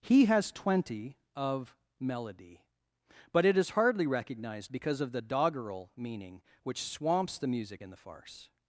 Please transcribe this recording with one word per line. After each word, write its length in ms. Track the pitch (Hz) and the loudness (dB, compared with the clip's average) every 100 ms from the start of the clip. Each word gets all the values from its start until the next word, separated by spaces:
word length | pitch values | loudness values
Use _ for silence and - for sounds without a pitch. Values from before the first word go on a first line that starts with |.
He 240 | - 262 | 6 6
has 260 | 220 220 - | 8 4 2
twenty 640 | - 196 190 - 110 120 - _ | -4 2 2 0 -8 -10 -14 _
of 420 | - 139 135 123 _ _ _ | -6 -2 -4 -6 _ _ _
melody, 640 | 131 123 113 92 87 87 _ _ _ _ _ - - | -4 -4 -6 -12 -18 -20 _ _ _ _ _ -20 0
but 140 | 170 | 4
it 120 | 185 190 | 6 4
is 140 | 175 | 2
hardly 360 | - 233 214 156 | 4 4 4 0
recognized 640 | 127 - 117 113 107 98 | 0 -4 -10 -8 -10 -8
because 280 | 131 151 139 | -6 -4 -2
of 120 | 139 | -2
the 100 | 120 | -4
doggerel 720 | 110 131 160 143 110 95 92 | -4 0 0 0 -8 -8 -10
meaning, 460 | - 120 110 95 92 _ _ | -10 -8 -8 -12 -16 _ _
which 200 | 131 123 | -10 -8
swamps 560 | - - 151 180 185 - | -8 -6 0 0 -2 -4
the 100 | 131 | -2
music 360 | 120 104 101 | -2 -6 -12
in 100 | 95 | -16
the 60 | |
farce. 540 | 92 95 78 - - - _ | -16 -18 -18 -20 -20 -20 _